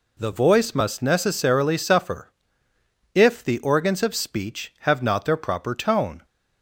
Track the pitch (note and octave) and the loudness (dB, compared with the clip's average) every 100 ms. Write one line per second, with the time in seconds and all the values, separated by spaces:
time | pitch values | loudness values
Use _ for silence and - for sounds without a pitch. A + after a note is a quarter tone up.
0 | _ _ A2 G2+ C3+ G#3+ A3+ C#3 G#2+ - | _ _ -8 0 4 4 2 -2 -4 -2
1 | B2+ F3 - - C3+ C3 C#3+ D#3+ - F3+ | 0 0 0 -2 0 2 0 -2 2 0
2 | - F2 - _ _ _ _ _ _ _ | 0 -12 -12 _ _ _ _ _ _ _
3 | _ F3+ A#3 A#3 - A#2+ C#3 D3+ F#3 F#3 | _ 4 4 4 -4 -2 0 2 0 -2
4 | A3+ - - G#2+ G2 - - _ - C#3+ | -4 -4 -6 -6 -6 -10 -14 _ -2 0
5 | A#2+ G2+ - D#3 - F2+ B2 A#2+ - A3 | 0 0 0 -2 -2 -6 -6 -6 -2 -2
6 | G#2+ D#2 _ _ _ _ | -2 -10 _ _ _ _